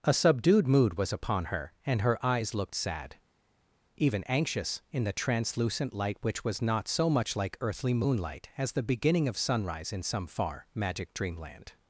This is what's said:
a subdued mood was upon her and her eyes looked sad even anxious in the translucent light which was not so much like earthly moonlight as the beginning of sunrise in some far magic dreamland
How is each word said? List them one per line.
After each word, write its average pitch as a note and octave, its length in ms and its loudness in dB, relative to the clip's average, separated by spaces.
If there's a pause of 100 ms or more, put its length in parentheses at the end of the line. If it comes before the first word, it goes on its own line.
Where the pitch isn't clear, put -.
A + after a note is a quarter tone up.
a C#3+ 120 4
subdued D#3+ 520 6
mood B2+ 300 6
was G2 160 0
upon F#2+ 320 0
her D#2 280 -6 (120)
and B2 160 0
her A#2 240 2
eyes B2 300 -2
looked G2+ 180 -2
sad D#2+ 440 -6 (800)
even A#2 280 0
anxious - 640 -2
in B2+ 140 -2
the G#2 80 0
translucent A#2 800 0
light G2+ 280 -2
which - 220 -2
was - 160 -2
not A2+ 280 0
so E3 200 0
much C3+ 280 2
like G2 240 -2
earthly B2 340 0
moonlight A#2 540 0 (100)
as C3+ 140 -2
the C#3 100 -2
beginning C#3+ 460 2
of A2 100 -4
sunrise G2 540 -2
in F#2 100 -6
some F#2+ 240 -4
far D#2+ 480 -4
magic F#2+ 400 -4
dreamland E2 600 -8 (160)